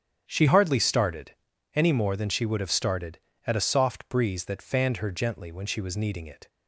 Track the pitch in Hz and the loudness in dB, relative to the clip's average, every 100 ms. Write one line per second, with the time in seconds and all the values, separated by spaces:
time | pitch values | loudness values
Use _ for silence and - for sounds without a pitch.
0 | _ _ _ - 151 185 180 127 - 127 | _ _ _ 2 6 6 6 2 2 2
1 | 98 80 69 _ _ _ _ 147 170 135 | 0 -2 -14 _ _ _ _ 2 2 4
2 | 101 98 104 - 110 107 95 - 110 92 | 0 -2 -2 -2 -2 -2 -2 -2 -2 -4
3 | 85 - _ _ - 113 - 139 131 - | -6 -12 _ _ -2 -2 0 2 2 -2
4 | - 127 113 90 - 98 - 131 131 117 | -4 0 0 -2 -6 -8 -4 0 0 -2
5 | 107 90 120 104 85 85 101 - 95 92 | -4 -2 -4 -4 -10 -8 -6 -4 -4 -2
6 | 107 90 78 - - _ | -4 -4 -10 -16 -20 _